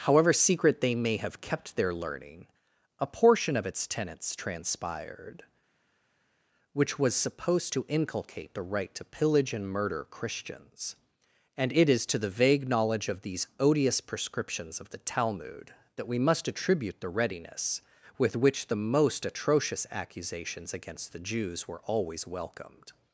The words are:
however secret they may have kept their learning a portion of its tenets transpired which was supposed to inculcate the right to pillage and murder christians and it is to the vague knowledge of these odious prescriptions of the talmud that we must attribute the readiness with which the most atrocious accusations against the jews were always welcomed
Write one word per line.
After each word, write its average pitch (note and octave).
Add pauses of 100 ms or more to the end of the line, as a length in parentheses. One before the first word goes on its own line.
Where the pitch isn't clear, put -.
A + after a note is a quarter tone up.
however D#3
secret -
they B2
may A#2
have G2
kept -
their F#2
learning D2+ (500)
a -
portion A3
of G#2
its -
tenets -
transpired E2+ (1300)
which C#3+
was B2+
supposed -
to B2+
inculcate A#2
the G2
right F#2+
to -
pillage D3+
and G2+
murder F#2+
christians - (640)
and C3
it D3+
is B2
to -
the G#2
vague C3
knowledge A2
of G2
these F#2 (120)
odious C#3
prescriptions -
of -
the -
talmud G#2 (240)
that G#2
we A#2+
must D#3
attribute C3
the F#2
readiness F#2 (380)
with A#2+
which C3+
the A2+
most A#2
atrocious -
accusations F2
against E2+
the E2+
jews G2
were E2+
always F2+
welcomed - (200)